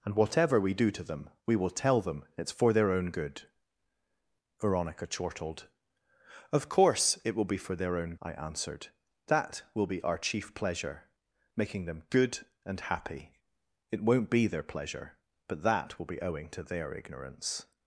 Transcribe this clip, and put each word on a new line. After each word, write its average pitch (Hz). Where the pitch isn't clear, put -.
"And 101
whatever 120
we 98
do 107
to 90
them 73
we 113
will 92
tell 127
them 78
it's 82
for 117
their 107
own 92
good," 76
Veronica 90
chortled. 82
"Of 147
course -
it 110
will 107
be 95
for -
their 87
own," 85
I 85
answered. -
"That -
will 104
be 87
our 85
chief -
pleasure, 82
making 104
them 82
good 127
and 95
happy. -
It 101
won't 117
be 117
their 80
pleasure, 71
but 78
that 104
will 82
be -
owing 80
to -
their 80
ignorance." -